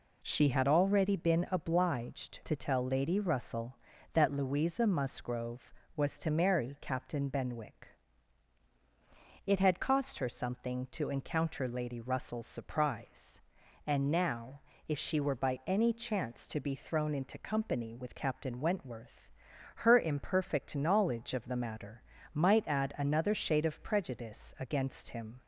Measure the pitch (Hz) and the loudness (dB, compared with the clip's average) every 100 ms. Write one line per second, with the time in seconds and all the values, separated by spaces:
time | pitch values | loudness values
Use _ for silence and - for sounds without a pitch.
0 | _ _ - - 143 131 131 160 196 202 | _ _ -4 2 4 4 4 4 6 4
1 | 190 196 170 165 180 180 - 170 180 127 | 2 2 4 2 2 -2 2 2 2 0
2 | 123 - - - - 151 - 131 127 131 | -4 -8 -12 -10 -4 -2 0 0 2 0
3 | 139 196 196 131 - 117 117 - - - | 2 0 0 -2 -2 -6 -6 -10 -20 -20
4 | - - 151 143 135 143 165 - 226 165 | -2 2 2 2 0 0 0 2 2 2
5 | 135 - - 120 117 120 - - _ - | 0 -4 -4 -4 -4 -8 -14 -20 _ -2
6 | 143 - 160 156 185 175 123 143 - 131 | 0 0 0 2 2 2 0 -6 -4 -4
7 | - 143 139 139 127 117 107 _ - _ | -2 -4 -2 -2 -4 -6 -10 _ -20 _
8 | _ _ _ _ _ _ _ _ _ _ | _ _ _ _ _ _ _ _ _ _
9 | _ - - - - 196 190 180 - 269 | _ -20 -20 -12 0 4 4 4 2 2
10 | 269 - 123 - 123 127 127 127 131 - | 0 -4 -4 -2 -4 -4 -4 -4 -6 -4
11 | 135 139 - 165 165 - 127 123 123 120 | -2 -2 -2 0 0 -2 -4 -2 -4 -6
12 | 117 127 - 120 - - - - 151 113 | -2 -2 -2 -6 -4 -6 -4 0 0 0
13 | - - - - - _ - - - 143 | -10 -14 -12 -14 -16 _ -20 -10 0 2
14 | 139 165 175 117 117 139 - - - 151 | 2 2 0 -2 -8 -16 -20 -18 -4 -2
15 | - 156 143 131 131 131 - 196 233 226 | 0 0 0 0 0 -2 -2 2 2 0
16 | - 208 120 - - 151 139 139 - 160 | -2 -2 -2 -6 -4 -2 -2 -4 -2 0
17 | 151 147 135 - - 214 214 131 113 120 | 0 -2 -4 -10 -4 -4 0 -4 -4 -8
18 | 123 - 139 - 131 120 156 190 131 113 | -10 -4 -4 -2 -6 -2 -2 -2 -6 -12
19 | 120 - - - - - - - 226 240 | -14 -20 -20 -20 -20 -20 -20 0 6 6
20 | - 143 - 190 - 151 - 139 147 208 | 6 -2 2 0 2 -2 -2 -2 4 4
21 | 185 117 120 123 123 123 117 110 101 117 | 4 0 -2 -4 -2 -2 -2 -6 -10 -14
22 | - - - 143 175 220 156 143 135 - | -20 -20 -8 2 4 4 4 0 0 0
23 | 143 151 165 208 - 151 156 - - 208 | 2 2 2 0 2 2 2 -4 -2 -2
24 | - - 113 104 - - 135 139 135 - | 0 -6 -8 -8 -10 -8 -2 0 0 -2
25 | - 117 110 123 | -4 -6 -8 -12